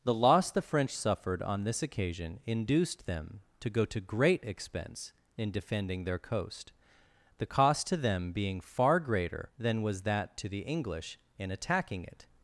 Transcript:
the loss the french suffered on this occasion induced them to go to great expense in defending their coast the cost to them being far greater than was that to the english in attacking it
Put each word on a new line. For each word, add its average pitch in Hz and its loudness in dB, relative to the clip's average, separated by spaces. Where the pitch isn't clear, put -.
the 123 2
loss 127 6
the 202 0
french 139 0
suffered 92 0
on 101 -2
this 113 -2
occasion 90 -4
induced 113 0
them 85 -6
to - -6
go 110 2
to 107 -4
great 127 2
expense - -8
in 107 -2
defending 95 -2
their 90 -2
coast - -6
the 113 -2
cost 139 4
to 185 0
them 95 0
being 98 -2
far 143 2
greater 107 -2
than 110 0
was 101 -2
that 104 -2
to 107 -8
the 98 -4
english 110 -4
in 95 -4
attacking 98 -2
it - -18